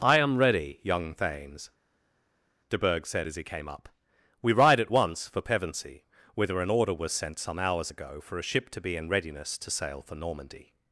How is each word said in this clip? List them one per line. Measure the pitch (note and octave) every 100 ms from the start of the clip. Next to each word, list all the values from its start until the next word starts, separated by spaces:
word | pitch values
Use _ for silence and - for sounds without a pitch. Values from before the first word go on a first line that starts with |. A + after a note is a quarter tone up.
"I | B2 D3+
am | C#3+ B2+
ready, | C3 G2 C#2+ C#2+
young | G2 F2 D#2+
thanes," | D#2 F#2 D2 C#2+ D2 - _ _ _ _ _ _ _ _ _ _
De | G#2+
Burg | G2 E2+ -
said | G2 D#2
as | D#2
he |
came | D#2+ D#2+ D2
up. | C#2 - _ _ _ _ _
"We | A#2+
ride | A2 D3 C3
at | A2
once | B2 F#2+ E2 -
for | F#2+
Pevensey, | - A2 F2 - C#2 C#2 _ _ _ -
whither | G2+ F#2
an | F2+
order | A#2 G#2
was | E2 E2
sent | - D#2 D#2
some | - E2+
hours | F#2 F2 D#2+
ago | D#2+ C2+ D2
for | - F2
a | -
ship | - -
to | -
be | F2+ E2+
in | D#2+
readiness | G2 E2+ D2 D2 -
to | -
sail | - D2+ C#2
for | - D#2
Normandy." | E2+ D2+ C#2 - - _ _